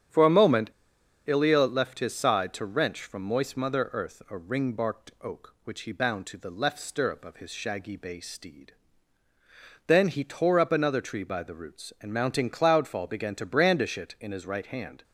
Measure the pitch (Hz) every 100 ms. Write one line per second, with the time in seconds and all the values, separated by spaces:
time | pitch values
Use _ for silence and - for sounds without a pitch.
0 | _ - 160 175 208 117 107 _ _ _
1 | _ _ - 143 151 151 131 131 127 -
2 | 120 - 135 104 92 - 101 113 139 -
3 | - 101 95 123 139 - 131 135 120 117
4 | 85 - - 98 85 131 131 110 113 -
5 | - _ 117 85 - _ - 107 - 104
6 | 127 104 95 95 95 87 143 - - -
7 | 123 78 82 - 90 - 113 101 95 98
8 | 92 85 - - 90 71 69 _ _ _
9 | _ _ _ _ _ - - - - 170
10 | 190 143 139 - 170 175 165 160 147 131
11 | - 110 92 92 87 82 80 - - -
12 | 104 113 127 143 123 - 165 160 143 101
13 | 90 110 107 101 98 127 180 175 107 -
14 | 85 - 110 98 87 101 - 131 123 127
15 | _